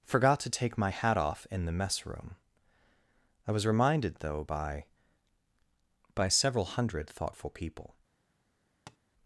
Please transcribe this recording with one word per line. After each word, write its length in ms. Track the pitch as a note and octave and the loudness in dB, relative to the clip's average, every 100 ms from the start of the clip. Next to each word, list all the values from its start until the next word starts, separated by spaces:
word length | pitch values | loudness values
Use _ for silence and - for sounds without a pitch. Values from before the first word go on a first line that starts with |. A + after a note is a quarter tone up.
Forgot 360 | - C3 C3 C#3+ | 2 4 6 4
to 80 | B2+ | 0
take 280 | - A#2+ - | -2 -2 2
my 120 | G2 | 0
hat 300 | - A2+ G#2 | 2 2 2
off 280 | D2 - - | 0 -2 -6
in 140 | G2 | -4
the 60 | E2+ | -2
mess 340 | E2+ G2 - | -2 -2 -4
room. 300 | - - - F#2+ _ _ _ _ _ _ _ _ _ _ - | -6 -10 -12 -18 _ _ _ _ _ _ _ _ _ _ -2
I 40 | |
was 160 | G#2+ G#2+ | 0 2
reminded, 500 | A2 C3 D#3 G#2 - | 4 4 4 0 -4
though, 240 | D#2 D2+ | -4 -4
by 440 | D2 D2+ D2+ D2 - _ _ _ _ _ _ _ _ _ _ _ _ - | -4 -4 -4 -6 -12 _ _ _ _ _ _ _ _ _ _ _ _ 0
by 120 | F#2+ | 2
several 380 | - C#3 B2 F2+ | 4 2 2 0
hundred 420 | - A#2+ D#2 D2+ | 0 -2 -2 -8
thoughtful 420 | - E2 - - | -6 -6 -6 -12
people. 480 | - D#2+ - - _ _ _ _ _ _ _ _ _ - _ _ _ | -6 -8 -8 -18 _ _ _ _ _ _ _ _ _ -20 _ _ _